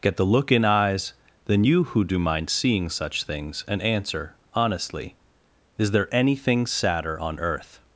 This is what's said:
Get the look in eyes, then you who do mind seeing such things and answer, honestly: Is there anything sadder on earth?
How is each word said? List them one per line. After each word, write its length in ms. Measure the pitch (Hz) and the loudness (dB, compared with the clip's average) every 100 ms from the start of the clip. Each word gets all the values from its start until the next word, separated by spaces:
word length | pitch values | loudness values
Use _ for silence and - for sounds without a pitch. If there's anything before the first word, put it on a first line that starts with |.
Get 160 | 101 90 | 0 2
the 80 | |
look 260 | 95 120 139 | 2 2 4
in 140 | 120 | 2
eyes, 480 | 110 104 101 95 - - _ _ | 4 4 2 0 -6 -14 _ _
then 180 | - 101 | 0 2
you 220 | 110 175 | 4 4
who 200 | 156 113 | 2 0
do 140 | 90 92 | 2 2
mind 320 | 85 80 82 | 0 0 -2
seeing 400 | - 131 104 85 | -2 0 0 -2
such 340 | - 76 - | -6 -6 -6
things 400 | - 76 73 - - | -6 -6 -6 -10 -6
and 140 | 98 | -4
answer, 560 | 107 107 - 78 73 - _ | -2 -2 -4 -8 -10 -16 _
honestly: 640 | - 117 90 - 78 - _ _ _ _ _ _ - | -2 0 -2 -6 -8 -10 _ _ _ _ _ _ -2
Is 140 | 107 | 2
there 220 | 104 98 | 2 2
anything 520 | 123 131 135 - 120 120 | 2 2 2 0 0 0
sadder 540 | - 98 82 80 80 | 0 0 0 -4 -6
on 220 | 80 76 | -6 -4
earth? 420 | 85 78 - - _ | -4 -4 -8 -20 _